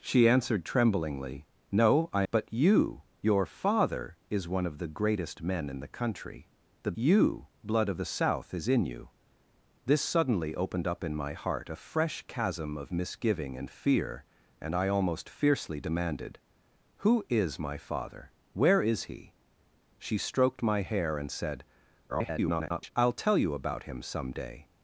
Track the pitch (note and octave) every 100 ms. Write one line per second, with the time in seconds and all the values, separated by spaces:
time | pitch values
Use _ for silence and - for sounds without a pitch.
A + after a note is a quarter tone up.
0 | - B2+ A#2 B2+ - G#2+ - B2+ A#2 G2
1 | D#2 C#2 C2+ C2+ - _ _ G2+ A2+ C#3
2 | E3 G2+ G2 A2 - A2+ E3 G#3 B1+ B1
3 | _ _ G#2+ G2+ F#2 - F#3+ A3+ E3+ C2
4 | A#1 - _ G#2 E2+ F#2 F2+ D2+ E2+ D2+
5 | G#2+ G#2+ E2 - E2+ F#2 C#2+ C2+ C#2+ -
6 | A#2+ - - G#1+ - _ _ _ G#2+ F2+
7 | C3 G#3 F2+ A1 C2 _ G#2 A2 G2+ F2
8 | F2 - D#3+ D2+ - F2+ F2+ C3 D2+ A#1+
9 | A1 _ _ _ _ _ _ _ - D3
10 | - E3+ C#3+ G2 D#2 - F#2 F#2 E2+ E2+
11 | E2 D2+ D2 D2+ F#2 C2+ - D#2+ - D#3
12 | D#3+ - - B2 G#2+ E2+ D2+ D2+ C#2 F2
13 | F2+ - A2+ E2 C#2 C2 C#2 - C#3 B2
14 | B1 A#1+ - _ _ _ D#2+ F2 G2 G2+
15 | F#2+ E2 - - C#3+ C#3+ - D2+ C#2 E2
16 | F2 C#2 A1+ - _ _ _ _ _ _
17 | G#3 A#3+ - A#2 F2 - D2 C#2+ - D2
18 | A#1 G1+ - _ _ F#2 C#3 G3 G#2+ A2
19 | - - - _ _ _ _ _ _ _
20 | - G#2 - - B2+ - A2+ G#2 F#2 G#2
21 | E2 D2+ C#2+ - E2 C#2 - _ _ _
22 | _ - A2+ D#2+ E2+ E2 - E2 - -
23 | B2 - G#3 G3+ F#2 C#2+ C#2+ A1+ - B1+
24 | - E2 C2 C#2+ B1 A#1+ - _